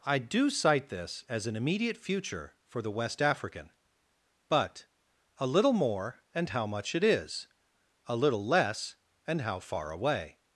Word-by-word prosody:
I 140 0 +3
do 215 - +2
cite 155 - +4
this 90 -3 -7
as 115 -1 -3
an 115 - -3
immediate 205 - 0
future 185 - -5
for 120 - -6
the 110 -1 -4
West 115 +5 -3
African, 145 - 0 0.8
but - - +1 0.5
"a 135 - -1
little 265 - +5
more 105 - -1
and 170 +1 -1
how - - -1
much 105 +5 -4
it 170 - +1
is, 220 - +3 0.6
a 120 - -2
little 115 -5 +3
less - - +2 0.3
and - - 0
how - - -3
far - - -6
away." - - -2
130 Hz, 160 wpm, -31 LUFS, 110-180 Hz, 0.8 s, little